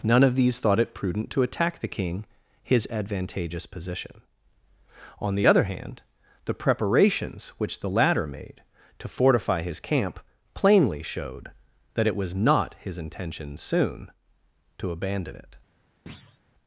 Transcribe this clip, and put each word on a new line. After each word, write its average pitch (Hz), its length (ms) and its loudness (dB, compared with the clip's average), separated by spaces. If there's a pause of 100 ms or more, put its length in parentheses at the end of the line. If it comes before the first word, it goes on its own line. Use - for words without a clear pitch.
None 120 200 6
of 127 120 4
these 127 220 2
thought 101 220 4
it 117 140 0
prudent 104 380 -4
to 131 120 2
attack 170 360 -2
the - 80 -4
king 92 380 -4 (380)
his 120 280 4
advantageous 92 720 -4
position. - 560 -8 (1000)
On 101 160 -2
the 101 120 4
other 170 180 6
hand, - 380 -8 (440)
the - 80 -2
preparations 117 1040 0
which 104 220 -4
the 98 100 -4
latter 113 360 2
made 69 360 -12 (360)
to - 100 -10
fortify 117 540 2
his 85 180 -6
camp, 110 400 -2 (340)
plainly 147 480 4
showed 69 500 -8 (420)
that 110 140 2
it 98 80 0
was 92 180 -4
not 110 420 2
his 90 220 -10
intention 80 580 -8
soon 76 540 -4 (680)
to 90 140 -4
abandon 92 440 -4
it. - 200 -20 (1120)